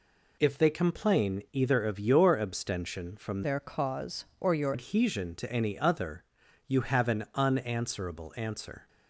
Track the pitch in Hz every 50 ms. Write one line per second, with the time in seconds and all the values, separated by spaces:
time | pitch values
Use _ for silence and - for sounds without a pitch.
0 | _ _ _ _ _ _ _ _ 151 139 131 - 160 160 156 - 175 175 165 -
1 | - 214 196 147 104 98 92 98 - _ - 135 131 120 139 120 107 110 101 98
2 | 101 113 131 156 185 185 156 107 107 95 92 - - - 92 90 87 - - 95
3 | 87 87 101 - - - 101 98 98 147 139 143 _ - - - 143 131 131 139
4 | - - - - - _ _ _ - 190 170 151 143 139 135 127 - - - 214
5 | 247 214 - 104 90 85 82 - - - 120 120 113 107 98 - 139 165 175 -
6 | 92 80 76 - _ _ _ _ _ _ _ _ _ - 131 131 120 - 135 127
7 | 120 120 113 107 107 - - 139 135 135 131 131 - 120 117 117 117 - - -
8 | 95 90 80 82 80 78 - - 110 110 107 - - - - - - _ _ _
9 | _